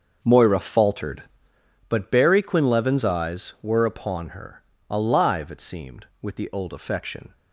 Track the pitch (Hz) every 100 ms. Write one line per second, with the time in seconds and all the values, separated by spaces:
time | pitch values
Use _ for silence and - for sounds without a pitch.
0 | _ _ 117 123 113 95 - - 104 -
1 | 76 65 - _ _ _ _ _ _ 113
2 | 98 123 147 196 202 170 139 117 120 139
3 | 113 87 82 90 - - 107 113 113 -
4 | 104 90 85 95 - - _ _ _ 107
5 | 110 147 170 87 78 78 - 85 67 80
6 | - _ 104 - 104 98 90 78 - 92
7 | - - - _ _